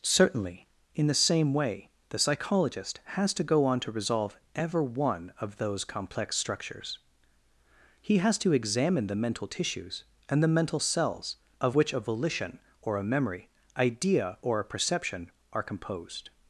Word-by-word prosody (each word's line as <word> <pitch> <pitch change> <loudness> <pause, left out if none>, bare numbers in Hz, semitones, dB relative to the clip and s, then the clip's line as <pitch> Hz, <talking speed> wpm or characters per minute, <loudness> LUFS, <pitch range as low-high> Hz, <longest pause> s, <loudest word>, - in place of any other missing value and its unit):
Certainly 105 - +4 0.3
in 150 -1 +3
the 145 - +3
same 155 0 +5
way 145 -2 -2 0.2
the - - -6
psychologist 145 - +1
has 200 +1 0
to 180 - 0
go 150 -3 +4
on 130 -1 +3
to 110 - -4
resolve 110 -1 -1 0.2
ever 165 +1 0
one 120 -9 -2
of 105 -1 -7
those 100 -3 -2
complex - - -4
structures; - - -4 1.0
he 210 0 +3
has 210 +2 +4
to 190 - +3
examine 125 - +2
the 100 - -4
mental 115 +2 -2
tissues - - -4 0.2
and 145 +3 +3
the - - +6
mental 160 -1 +2
cells - - 0 0.2
of 130 +3 +1
which 150 -2 +4
a 130 - 0
volition 115 +8 -3 0.2
or 105 -2 -2
a 100 - -4
memory 115 -5 -1 0.3
idea 125 - +2
or 115 -4 0
a - - -3
perception 100 - -2 0.2
are - - -1
composed. - - -9
130 Hz, 155 wpm, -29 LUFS, 105-160 Hz, 1.0 s, the